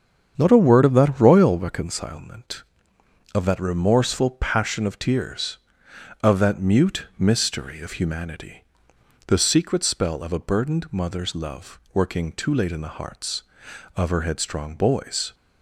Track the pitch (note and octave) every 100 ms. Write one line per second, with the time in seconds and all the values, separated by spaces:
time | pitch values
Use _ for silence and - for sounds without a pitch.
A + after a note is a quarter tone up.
0 | _ _ _ - D#3 A#3+ D#3 A#2+ C3+ B2+
1 | C#3+ C3 A#2 F#3 D#3+ F2 F2 - E2 -
2 | - D2+ - A2+ _ - _ _ _ _
3 | _ _ _ G2+ F#2 F#2 F#2 F2 F#2 A#2+
4 | B2+ - B2+ - - A2 G#2+ - G#2 -
5 | - B2+ F2+ - - - _ _ _ -
6 | - - A2 F#2+ G2+ G2+ F#2+ A2 F#3 -
7 | - - F#2+ A#2 - - C2+ D#2 E2 -
8 | E2+ D#2+ E2+ D2+ - - _ _ _ _
9 | _ _ - F#2+ - D#3 - F3+ - -
10 | F2+ D2+ D#2+ E2+ - G2+ C3+ D#3+ - F#2+
11 | F2 F#2 F2+ E2 D#2 C2+ - - _ F#2+
12 | F#2 F#2 E2 - - C#3+ F#2 D#2+ D#2 -
13 | - - - - _ _ - - - -
14 | E2+ F2 D#2+ D2+ - D#2 D2+ D#2+ G#2 C3+
15 | - - - _ _ _